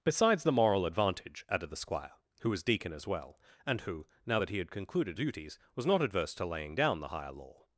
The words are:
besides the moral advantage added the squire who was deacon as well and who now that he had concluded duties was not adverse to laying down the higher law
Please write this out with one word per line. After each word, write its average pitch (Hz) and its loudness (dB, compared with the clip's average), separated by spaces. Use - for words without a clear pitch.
besides 165 4
the 156 4
moral 107 6
advantage 90 0
added 85 -2
the 78 -10
squire 71 -8
who 117 0
was 98 -2
deacon 104 0
as 76 -10
well 76 -6
and 127 -2
who 80 -8
now 113 0
that 98 0
he 101 -4
had 90 -6
concluded 98 -4
duties 85 -6
was 123 -4
not 185 4
adverse 95 0
to 95 -4
laying 78 -6
down 127 2
the 71 -8
higher 71 -8
law 67 -16